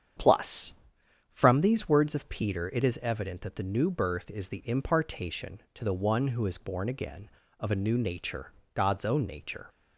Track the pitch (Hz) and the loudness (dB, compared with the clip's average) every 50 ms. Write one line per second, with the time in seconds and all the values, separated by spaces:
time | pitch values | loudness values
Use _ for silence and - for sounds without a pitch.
0 | _ _ _ - - 135 87 - - - - - - - - - - - _ _ | _ _ _ 4 6 6 6 6 4 4 4 4 4 2 -2 -12 -20 -20 _ _
1 | _ _ _ _ _ _ _ - - 127 123 143 165 208 226 220 - - 151 147 | _ _ _ _ _ _ _ 6 6 8 8 8 4 4 2 2 2 4 4 4
2 | 151 151 - 147 - - - - 113 104 92 87 85 92 - 120 113 127 117 - | 4 2 -2 -6 -6 -8 -6 -4 -2 -2 -2 -2 -4 -4 -2 0 2 2 0 0
3 | - 120 113 110 98 95 90 90 - 101 - - 95 95 98 117 151 196 180 - | -2 -4 -2 -2 -4 -6 -6 -8 -10 -10 -8 -6 -6 -2 0 0 0 0 0 0
4 | 101 90 90 90 - - 101 104 92 - - 92 - - 120 135 - - 165 160 | 0 0 0 -4 -6 -8 -8 -8 -8 -8 -8 -10 -6 -4 -4 -4 0 0 0 0
5 | 156 - - - 92 85 - - - 90 92 - _ _ _ - 113 104 95 90 | 0 -2 -8 -8 -6 -8 -6 -8 -10 -10 -12 -16 _ _ _ -6 -4 -2 -2 0
6 | 98 104 110 117 139 139 120 120 110 95 90 - - 98 92 90 95 110 135 - | 0 0 2 2 0 -2 -2 -2 -2 -2 -4 -4 -6 -6 -6 -4 -4 -4 -4 -6
7 | - 76 69 - 101 - _ _ _ _ _ _ - 104 104 98 98 107 117 123 | -8 -10 -10 -14 -18 -18 _ _ _ _ _ _ -4 -2 -2 0 0 0 0 0
8 | 117 92 87 87 - - - 69 67 - _ - _ _ _ - 98 98 98 92 | 0 -2 -4 -4 -8 -8 -8 -8 -12 -12 _ -20 _ _ _ 0 0 0 0 0
9 | - 104 127 156 120 85 76 87 - - - - - - _ _ _ _ _ | -2 -2 0 0 -2 -4 -6 -10 -12 -12 -12 -12 -14 -18 _ _ _ _ _